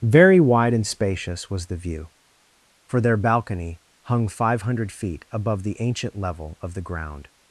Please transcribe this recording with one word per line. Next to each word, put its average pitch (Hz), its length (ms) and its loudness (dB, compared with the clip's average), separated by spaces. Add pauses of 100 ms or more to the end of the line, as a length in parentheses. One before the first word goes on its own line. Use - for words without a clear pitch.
Very 175 380 8
wide 120 340 4
and 113 120 2
spacious 95 640 -4
was 90 160 -4
the 90 100 -6
view, 82 320 -8 (800)
for 127 140 -2
their 113 160 2
balcony 101 640 -2 (240)
hung 117 220 0
five 113 360 -2
hundred 113 280 -4
feet - 380 -8
above 104 320 -4
the 101 180 -8
ancient 117 380 -4
level 80 420 -8
of 87 140 -12
the 92 80 -8
ground. 80 480 -10 (200)